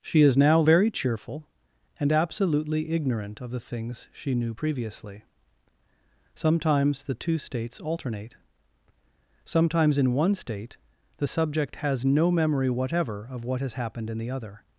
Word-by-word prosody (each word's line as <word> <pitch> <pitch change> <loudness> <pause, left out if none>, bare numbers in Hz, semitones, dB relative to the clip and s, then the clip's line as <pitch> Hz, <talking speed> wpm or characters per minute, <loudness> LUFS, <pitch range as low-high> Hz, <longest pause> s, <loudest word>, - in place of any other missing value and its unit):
She 155 - +3
is 140 -4 +7
now 155 +4 +6
very 170 +8 +6
cheerful, 130 - -4 0.5
and 145 +1 +2
absolutely 155 -2 +1
ignorant 115 -10 -2
of 125 -1 -8
the 125 -1 -5
things 115 +1 -8
she 135 -4 -4
knew 115 -2 -2
previously. 110 -7 -5 1.1
Sometimes 145 -4 +2
the 135 -3 -3
two 165 -1 -1
states 120 -4 -6
alternate. 120 -9 -5 1.1
Sometimes 165 -3 +3
in 130 -3 +3
one 165 +10 +3
state 115 - -7 0.4
the 145 - -1
subject 155 -1 -1
has 135 -4 -2
no 150 +6 +4
memory 155 -6 +2
whatever 125 -3 -2
of 120 -2 -8
what 130 +1 -2
has 130 -4 -4
happened 115 -2 -5
in 110 - -5
the 115 +1 -5
other. 110 -6 -8
135 Hz, 145 wpm, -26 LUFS, 120-155 Hz, 1.1 s, is